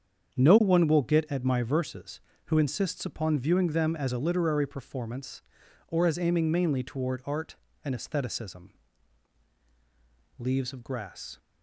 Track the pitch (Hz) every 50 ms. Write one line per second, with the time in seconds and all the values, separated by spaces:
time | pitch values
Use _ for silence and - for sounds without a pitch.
0 | _ _ _ _ _ _ _ 123 131 147 196 233 220 190 180 175 170 147 156 151
1 | 123 - 151 156 156 - 143 135 123 131 127 123 120 113 135 165 160 - - 95
2 | - - - - _ _ _ _ _ - 160 156 151 139 - - 196 175 - -
3 | - 156 - - 156 156 156 139 123 151 175 185 185 165 147 165 160 156 165 151
4 | 143 127 123 120 135 165 170 180 170 160 151 147 143 135 - 139 - - - 131
5 | 117 113 117 131 135 - - - _ _ _ _ - - - _ _ _ - 165
6 | 175 170 147 165 180 170 175 170 160 156 160 175 180 165 143 131 127 - - 135
7 | 127 127 127 127 - 147 147 156 160 - - _ _ _ _ _ _ 147 127 113
8 | - - - 147 131 110 - - 117 98 - 90 90 90 _ _ _ _ _ _
9 | _ _ _ _ _ _ _ _ _ _ _ _ _ _ _ _ _ _ _ _
10 | _ _ _ _ _ _ _ - 120 127 131 135 131 - - 127 117 - 131 117
11 | 104 92 - - - - - _ _ _ _ _